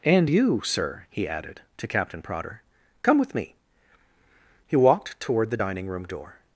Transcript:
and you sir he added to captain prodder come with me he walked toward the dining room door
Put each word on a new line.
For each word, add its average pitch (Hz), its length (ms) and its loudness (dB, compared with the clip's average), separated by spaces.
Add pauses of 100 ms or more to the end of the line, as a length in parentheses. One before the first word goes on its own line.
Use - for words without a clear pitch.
and 165 280 4
you 175 340 2
sir 85 460 -4
he 95 180 -6
added 78 320 -10 (160)
to - 100 -8
captain 92 360 -4
prodder - 400 -10 (400)
come 294 160 4
with - 180 -2
me - 220 -6 (1080)
he 151 120 0
walked 131 420 4
toward 113 300 -2
the 120 80 -4
dining 95 320 -4
room 92 180 -8
door 85 320 -14 (180)